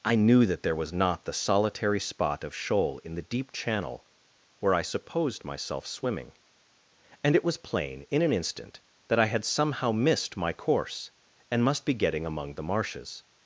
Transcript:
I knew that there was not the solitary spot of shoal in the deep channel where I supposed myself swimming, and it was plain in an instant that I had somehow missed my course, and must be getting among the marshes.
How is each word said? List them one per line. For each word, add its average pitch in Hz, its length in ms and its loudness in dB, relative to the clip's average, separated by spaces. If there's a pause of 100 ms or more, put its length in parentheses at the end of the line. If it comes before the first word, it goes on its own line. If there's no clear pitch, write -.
I 117 120 2
knew 117 320 8
that 87 160 -2
there 85 120 2
was 78 160 -2
not 90 340 0
the 82 80 -4
solitary 104 640 0
spot 73 440 -2
of 76 120 -10
shoal 82 480 0
in 82 120 -8
the 85 60 -4
deep 123 300 -6
channel 90 520 -4 (560)
where 98 140 4
I 85 80 4
supposed - 640 -4
myself 69 400 -6
swimming, 82 460 -6 (920)
and 147 120 4
it - 80 4
was 170 140 -2
plain 69 520 -4
in 143 120 2
an 160 120 2
instant - 460 -4 (300)
that 117 100 4
I 110 80 6
had 110 180 -2
somehow 143 460 0
missed 120 440 2
my 85 180 -2
course, - 580 -2 (400)
and 120 120 2
must 139 220 0
be 147 80 2
getting 80 320 0
among 73 300 -6
the 78 80 -8
marshes. 90 600 -4 (220)